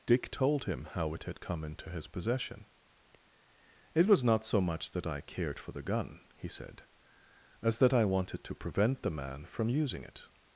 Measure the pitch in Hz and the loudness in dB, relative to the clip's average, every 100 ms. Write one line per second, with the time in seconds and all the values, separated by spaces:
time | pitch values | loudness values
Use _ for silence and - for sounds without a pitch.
0 | - 120 - - 135 147 - 67 82 92 | 6 4 4 0 0 0 -2 -4 -4 -2
1 | 80 78 - 85 - 85 78 80 - 85 | -2 -2 -6 -8 -4 -4 -4 -8 -8 -8
2 | - 90 90 127 - - 101 _ _ _ | -6 -4 -2 -2 -4 -10 -16 _ _ _
3 | _ - _ _ _ _ - - _ 160 | _ -20 _ _ _ _ -20 -20 _ 2
4 | 196 175 123 110 - 104 90 82 - 90 | 6 6 6 2 4 2 2 0 -2 -2
5 | 85 73 - - 80 69 - 71 71 113 | -4 -6 -6 -4 -2 -4 -8 -8 -2 -2
6 | 73 - - - - - - - - _ | -2 -10 -20 -10 -8 -8 -10 -14 -20 _
7 | _ _ - - - - 113 - 127 127 | _ _ -20 -20 -20 -2 0 4 4 6
8 | 104 95 90 - - 95 87 87 110 135 | 4 2 0 -6 -8 -6 -4 2 2 2
9 | 98 76 69 69 76 - 113 135 143 82 | -2 -2 -6 -8 -8 -2 0 2 0 -4
10 | - - - _ _ | -10 -16 -20 _ _